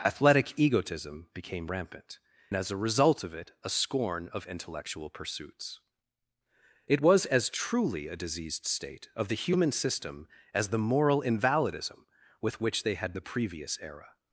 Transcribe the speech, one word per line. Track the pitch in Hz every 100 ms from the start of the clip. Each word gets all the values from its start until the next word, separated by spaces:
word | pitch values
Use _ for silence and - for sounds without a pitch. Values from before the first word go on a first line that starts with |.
Athletic | 95 - 143 143 127 -
egotism | 147 113 - 80 73 76 82
became | 92 - 90 82
rampant, | 92 90 82 _ - _ _ _
as | 95 92
a | 98
result | 113 110 147 147
of | 87
it | 80 85 _
a | -
scorn | - - 135 110 85 85
of | 101 -
intellectual | 90 - 78 - - 76
pursuits. | - 90 - 76 _ - - _ _ _ _ _ _ _ _ _ _ -
It | 143
was | 151 190 -
as | 131 -
truly | - - 240 190 85 76
a | 87
diseased | 87 82 80 - -
state | - 69 67 - -
of | 101
the | 110
human | - 185 160
system | - 98 - 78 73 76 - _
as | 101 101
the | 110
moral | 110 131 147 143
invalidism | 131 110 127 160 120 78 - - _ _ _ _
with | 110 -
which | 113 -
they | 110 98
had | 90
the | 90
previous | - - 107 82 71 -
era. | 78 73 - _ _